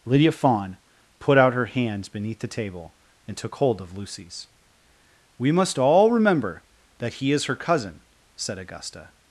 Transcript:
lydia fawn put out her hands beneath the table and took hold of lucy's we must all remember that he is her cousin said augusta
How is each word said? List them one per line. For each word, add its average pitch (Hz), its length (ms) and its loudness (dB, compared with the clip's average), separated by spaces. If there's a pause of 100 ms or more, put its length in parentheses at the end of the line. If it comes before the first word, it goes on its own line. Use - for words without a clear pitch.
lydia 143 260 4
fawn 104 460 0 (420)
put 139 180 4
out 131 160 6
her 120 120 0
hands 110 440 -4
beneath 107 300 -8
the - 80 -8
table 90 480 -10 (320)
and 104 100 -12
took - 180 -10
hold 120 240 0
of 92 160 -14
lucy's 95 520 -14 (920)
we 131 140 0
must 175 260 0
all 165 340 6
remember 170 520 2 (340)
that 120 180 -6
he 135 160 -2
is 143 140 0
her 131 100 -4
cousin 107 460 -2 (340)
said - 220 -8
augusta 87 540 -16 (200)